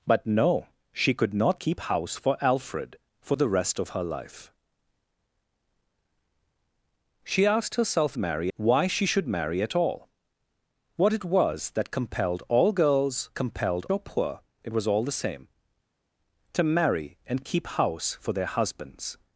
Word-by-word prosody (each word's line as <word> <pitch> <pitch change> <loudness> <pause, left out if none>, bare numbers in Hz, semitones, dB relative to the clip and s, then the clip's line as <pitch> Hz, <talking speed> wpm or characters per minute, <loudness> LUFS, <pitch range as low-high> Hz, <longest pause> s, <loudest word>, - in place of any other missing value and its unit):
But 115 -2 +4
no, 110 0 +3 0.2
she - - +3
could 110 -2 0
not 115 - +2
keep 170 -1 -3
house - - -2
for 135 +1 +1
Alfred 130 0 -1 0.2
for - - -1
the - - +3
rest - - +1
of - - -3
her - - -3
life. - - -9 2.7
She 195 +2 +3
asked 220 +2 +2
herself 165 - +1
marry 85 +1 -1
why 120 - +4
she 200 +1 +1
should 195 +1 +2
marry 85 +2 -1
at 110 - -2
all 175 -1 0 0.9
what 205 +5 +4
it 215 -4 -2
was 175 - +1
that - - -3
compelled 95 -8 -2
all 120 - +5
girls, 140 -7 +2
compelled 100 -8 -2
or 195 +1 +2
poor, 200 - -3 0.2
it 115 - -8
was 110 -1 -1
all 105 +1 +3
the 140 - -3
same, - - -4 1.0
to 175 - +2
marry 155 - +1
and 130 +2 -3
keep 170 +4 -2
house 80 -1 0
for - - -3
their - - -2
husbands. 65 - -4
130 Hz, 150 wpm, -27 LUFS, 105-175 Hz, 2.7 s, all